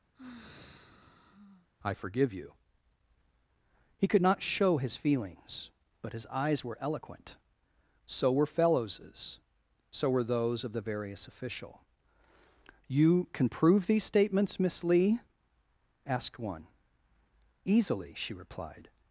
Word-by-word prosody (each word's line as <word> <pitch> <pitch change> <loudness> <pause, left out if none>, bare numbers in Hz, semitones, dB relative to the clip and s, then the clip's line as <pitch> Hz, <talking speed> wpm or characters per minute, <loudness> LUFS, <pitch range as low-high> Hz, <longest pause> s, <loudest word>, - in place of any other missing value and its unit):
"I 100 -1 -2
forgive 125 +9 -1
you?" 95 - -12 1.4
He 195 - +2
could 205 -2 +5
not 190 +2 +4
show 185 -1 +3
his 130 -4 -3
feelings, 130 - -3 0.3
but - - -10
his 115 -1 -9
eyes 140 +1 -1
were 115 -2 -8
eloquent; 150 +2 -7 0.7
so 130 - +1
were 145 +3 +3
Fellows's; 150 - -1 0.5
so 140 - -1
were 130 -1 +2
those 120 0 -1
of 120 - -6
the 115 - -4
various 105 -2 -7
official. - - -11 1.1
"You 160 +6 +5
can 130 - +2
prove 175 - +5
these 215 -2 +3
statements, 200 -2 +2
Miss 180 -1 0
Lee?" 180 +7 +4 0.9
asked - - -3
one. - - -8 1.0
"Easily," 215 +2 +1
she - - -5
replied. - - -13
145 Hz, 115 wpm, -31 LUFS, 120-185 Hz, 1.4 s, could